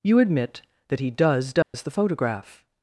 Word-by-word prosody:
You 220 +4 +5
admit 160 - +2 0.2
that 135 - -2
he 130 -1 -3
does 130 -1 +2
does 130 -4 0
the 150 - -7
photograph. 135 - -3
135 Hz, 170 wpm, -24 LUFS, 125-170 Hz, 0.2 s, You